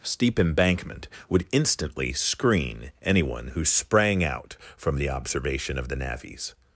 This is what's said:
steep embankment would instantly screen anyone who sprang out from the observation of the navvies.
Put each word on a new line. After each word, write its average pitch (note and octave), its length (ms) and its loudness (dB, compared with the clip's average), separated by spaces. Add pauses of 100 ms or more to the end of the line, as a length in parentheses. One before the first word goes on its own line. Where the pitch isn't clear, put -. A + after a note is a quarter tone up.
steep - 380 0
embankment F2+ 680 2 (220)
would F2 220 4
instantly D2 600 0
screen C2 800 0 (100)
anyone B1+ 480 0
who E2 160 -4
sprang G#2 580 4
out - 340 -4 (200)
from D2 200 0
the C#2 120 0
observation C2+ 680 -4
of B1+ 100 -6
the C2 80 -6
navvies. A#1+ 580 -8 (220)